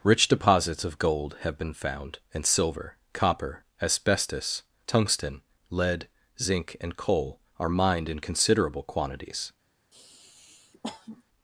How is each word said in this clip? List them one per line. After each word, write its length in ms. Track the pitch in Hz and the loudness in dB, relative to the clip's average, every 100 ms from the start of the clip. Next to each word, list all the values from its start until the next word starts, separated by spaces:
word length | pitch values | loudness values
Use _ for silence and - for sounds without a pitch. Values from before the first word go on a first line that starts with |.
Rich 260 | 101 110 - | 6 6 6
deposits 540 | - 104 92 85 80 | 6 6 6 4 -4
of 160 | 87 78 | -6 0
gold 380 | 82 78 73 - | 0 0 -4 -6
have 160 | 85 78 | -6 -4
been 160 | 80 | -8
found, 460 | 76 78 71 69 - _ | -6 -6 -6 -10 -16 _
and 120 | 82 | -4
silver, 500 | 76 - 82 - - - _ | 0 2 2 -2 -12 -16 _
copper, 520 | - 95 85 69 - _ _ | 0 2 2 -6 -10 _ _
asbestos, 800 | 85 - - 98 - 71 - - _ _ - | -2 0 2 0 0 -4 -6 -8 _ _ 0
tungsten, 540 | 117 107 - 71 69 _ _ _ | 2 2 -2 -4 -10 _ _ _
lead, 380 | 87 90 87 - _ _ - | -2 0 -2 -8 _ _ -8
zinc, 360 | 90 92 82 - | -2 -2 -4 -10
and 160 | 87 | -10
coal 460 | - - 87 69 - _ - | -6 0 0 0 -10 _ -6
are 120 | 82 | -2
mined 380 | 90 95 87 80 | 2 2 2 -2
in 120 | 78 | -6
considerable 640 | - 85 - 110 78 69 | -6 0 2 4 2 -4
quantities. 680 | - - 69 - - - - _ _ _ _ - - - - - - - _ _ 226 - - 220 _ _ | -6 -4 -4 -6 -12 -10 -12 _ _ _ _ -20 -20 -20 -20 -20 -20 -20 _ _ -12 -12 -18 -20 _ _